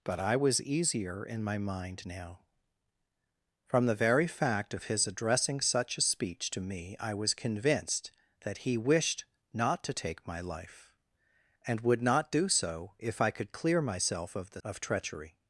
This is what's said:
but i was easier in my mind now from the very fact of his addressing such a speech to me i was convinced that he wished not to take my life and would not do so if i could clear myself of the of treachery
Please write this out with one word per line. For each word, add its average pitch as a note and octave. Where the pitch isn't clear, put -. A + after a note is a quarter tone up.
but F2+
i G2+
was C3+
easier A2+
in A2+
my G#2
mind F#2+
now F2+
from B2
the A2
very B2+
fact G#2+
of -
his -
addressing A#2
such -
a -
speech -
to F#2+
me F#2
i A2
was G#2
convinced A2+
that G2+
he B2
wished D3+
not A#2
to C#3
take -
my E2+
life -
and A2+
would A#2+
not B2
do F3+
so E2+
if A2+
i A2
could -
clear E3
myself F#2
of F2+
the -
of G#2
treachery E2